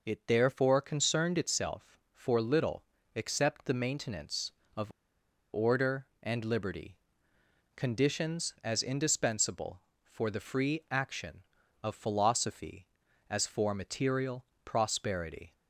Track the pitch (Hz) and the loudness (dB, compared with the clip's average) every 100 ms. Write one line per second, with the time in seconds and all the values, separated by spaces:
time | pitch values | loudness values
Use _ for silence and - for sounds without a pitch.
0 | - 104 - 117 131 - 131 135 - 147 | -4 -6 2 4 4 4 4 4 2 0
1 | - 156 170 175 - - 85 - - _ | 2 2 2 0 -2 -2 -2 -6 -14 _
2 | _ _ - 117 113 156 113 - _ _ | _ _ 2 2 4 2 2 -4 _ _
3 | _ 113 - - 143 - - 123 123 143 | _ -8 -4 0 0 0 -4 -2 -2 -4
4 | - 90 71 - - _ _ - 107 - | -6 -8 -8 -8 -8 _ _ -8 -8 -10
5 | _ _ _ _ _ 104 113 127 131 135 | _ _ _ _ _ 0 2 2 0 -2
6 | - _ 107 117 110 113 95 85 - - | -10 _ -4 -4 0 -2 -2 -6 -12 -18
7 | _ _ _ _ _ _ _ - 127 113 | _ _ _ _ _ _ _ -4 -2 2
8 | 143 - 160 165 - - 113 113 - 139 | 2 2 -4 -4 -6 -6 -4 -2 -2 -2
9 | 151 - 123 110 - 92 82 92 _ _ | 0 2 2 2 0 0 -8 -8 _ _
10 | _ - 113 101 - 135 135 156 _ 131 | _ -2 -2 -2 -2 0 0 -2 _ -4
11 | 135 - 82 87 _ _ _ _ 107 - | -2 -8 -12 -16 _ _ _ _ -6 -4
12 | 113 104 104 120 110 - 82 92 - _ | -2 4 4 4 -2 -6 -12 -12 -20 _
13 | _ _ _ 104 - - 104 101 90 - | _ _ _ -4 -2 0 0 0 -6 -2
14 | 135 131 131 123 _ _ - 117 110 - | 0 0 -2 -6 _ _ -2 0 2 0
15 | 110 92 82 - - _ | -2 -4 -4 -10 -16 _